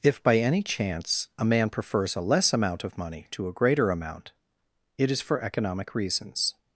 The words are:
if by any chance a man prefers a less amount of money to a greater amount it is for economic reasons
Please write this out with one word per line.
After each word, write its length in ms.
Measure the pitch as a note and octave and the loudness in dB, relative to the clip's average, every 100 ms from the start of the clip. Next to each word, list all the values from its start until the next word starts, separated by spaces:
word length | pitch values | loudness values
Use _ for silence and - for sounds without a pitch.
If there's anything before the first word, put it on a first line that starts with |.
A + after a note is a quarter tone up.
if 200 | D3 - | 4 4
by 140 | B2+ A2+ | 4 4
any 260 | A#2 F3+ | 4 0
chance 640 | G3+ - G2 E2 - - - - | -2 -2 -2 -2 -4 -6 -6 -2
a 80 | |
man 240 | A2+ A#2 A2 | 2 2 2
prefers 460 | - - G#2+ G2 | -2 -2 -2 0
a 60 | G2 | -4
less 320 | F2+ D#3+ F3+ | 0 2 2
amount 300 | A#2+ G2+ F2+ | 2 0 -2
of 140 | F#2+ - | -8 -8
money 300 | E2+ D#2+ - | -8 -10 -12
to 160 | - F#2 | -8 -8
a 60 | |
greater 380 | - B2 C#3+ G#2+ | 2 2 4 2
amount 400 | E2+ D#2+ D#2+ - _ _ _ _ _ _ - | 0 -4 -10 -16 _ _ _ _ _ _ -2
it 140 | C3+ | 0
is 100 | C3+ | 0
for 220 | - C#3 | -2 -4
economic 500 | A2 - G#2+ F#2 F#2 | -2 -2 -2 -4 -4
reasons 640 | A#2+ F#2+ - - - - - _ | -4 -4 -4 -6 -4 -4 -6 _